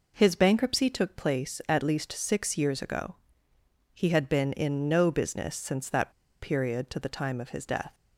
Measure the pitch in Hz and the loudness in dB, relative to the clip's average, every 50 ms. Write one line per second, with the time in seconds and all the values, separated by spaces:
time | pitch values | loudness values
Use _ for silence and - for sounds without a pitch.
0 | _ _ _ - 208 196 175 - 185 190 214 226 262 247 - - 269 254 - - | _ _ _ 4 4 4 6 6 6 6 6 4 2 0 0 0 0 0 2 0
1 | 196 - - - - 156 139 127 135 - - - - - 156 147 - 151 151 151 | -2 -2 -2 -4 -2 0 0 0 -2 -6 -10 -10 -2 0 0 2 2 2 0 0
2 | - - - - - - 214 202 - - - - 147 143 135 - - - - - | -2 -6 -8 -8 -2 -2 -2 0 0 -4 -2 0 0 0 0 -2 -6 -6 -6 -6
3 | - - - _ _ _ _ _ _ _ _ _ _ _ _ _ _ _ _ - | -6 -8 -12 _ _ _ _ _ _ _ _ _ _ _ _ _ _ _ _ -2
4 | - 170 170 156 139 - 156 139 135 139 - - 156 143 143 139 143 147 156 170 | 0 4 4 2 2 4 0 2 2 0 -2 -2 -2 0 0 0 0 2 4 4
5 | 175 170 - 151 - - - - - - - - - - 143 131 - - - 131 | 4 4 2 0 -2 -2 -4 -6 -6 -6 -6 -8 -8 -6 -6 -6 -4 -2 -2 -2
6 | - - _ _ _ _ _ _ - - 151 135 131 123 117 123 127 _ - - | -2 -2 _ _ _ _ _ _ -6 -4 -2 -2 0 -2 -2 -4 -6 _ -8 -8
7 | - 135 - - 147 135 127 120 123 - - - - - 127 - - - _ _ | -6 -6 -6 -6 -6 -4 -4 -6 -8 -8 -10 -10 -6 -4 -4 -6 -6 -8 _ _
8 | _ _ _ | _ _ _